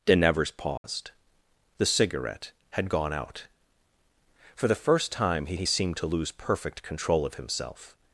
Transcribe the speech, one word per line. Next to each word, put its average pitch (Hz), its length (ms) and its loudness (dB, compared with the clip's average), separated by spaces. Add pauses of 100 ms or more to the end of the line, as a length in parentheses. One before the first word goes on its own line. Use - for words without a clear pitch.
De 95 80 8
Nevers 82 340 4
paused. - 640 -10 (640)
The 107 80 2
cigarette 69 680 0 (180)
had 98 180 -2
gone 78 240 0
out. - 320 -8 (1080)
For - 120 0
the 110 80 6
first - 360 2
time 85 340 0
he 87 120 -4
he 87 120 -2
seemed 87 320 0
to 87 100 -4
lose 80 240 0
perfect - 500 -4
control 80 460 0
of - 80 -8
himself. - 600 -10 (180)